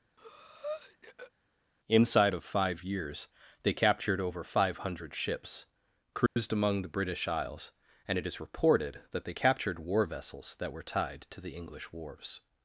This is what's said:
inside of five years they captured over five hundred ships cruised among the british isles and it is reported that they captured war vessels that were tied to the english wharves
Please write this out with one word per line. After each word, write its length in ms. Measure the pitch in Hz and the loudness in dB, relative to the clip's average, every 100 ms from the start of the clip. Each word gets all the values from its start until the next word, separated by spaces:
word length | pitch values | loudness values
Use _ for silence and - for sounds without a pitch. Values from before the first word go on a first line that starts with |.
| _ _ 453 - - - 587 622 622 _ - - - _ _ _ _ _ - | _ _ -20 -20 -20 -10 -6 -6 -8 _ -20 -20 -20 _ _ _ _ _ 4
inside 440 | 110 113 113 101 | 6 8 8 6
of 120 | 90 | 2
five 380 | - 101 95 85 | -2 0 0 -2
years 440 | 92 98 76 76 - _ - _ | -4 -4 -4 -8 -10 _ -20 _
they 100 | 104 | 0
captured 480 | - 107 104 - 95 | 4 4 4 0 0
over 240 | 92 90 | 0 -4
five 340 | - 113 95 87 | -2 2 2 0
hundred 340 | 95 87 80 | -6 -6 -8
ships 520 | - - 82 - - - _ _ _ _ | -6 -4 -4 -4 -6 -8 _ _ _ _
cruised 400 | - 120 120 - | 2 2 2 0
among 300 | 107 104 101 | 2 2 0
the 60 | 90 | -2
british 380 | 98 92 87 - | -2 -2 -2 -2
isles 460 | 80 64 76 - _ _ _ - | -2 -2 -6 -12 _ _ _ -2
and 100 | 92 | -2
it 80 | |
is 160 | 85 - | -2 -6
reported 600 | 78 - 160 151 73 - - | -10 2 4 4 2 -8 -8
that 140 | - | -6
they 80 | - | -6
captured 480 | 87 131 131 - 82 | 2 2 4 -2 -4
war 260 | 80 104 | 0 2
vessels 500 | 92 76 - 69 - - | 2 -2 -6 -8 -10 -6
that 140 | 87 | -6
were 100 | 76 | -6
tied 400 | - 98 80 73 - | -4 -2 -2 -6 -14
to 100 | - | -10
the 140 | 87 | -10
english 360 | 82 82 - - | -10 -10 -12 -12
wharves 500 | 80 76 78 - - _ _ | -10 -10 -8 -6 -8 _ _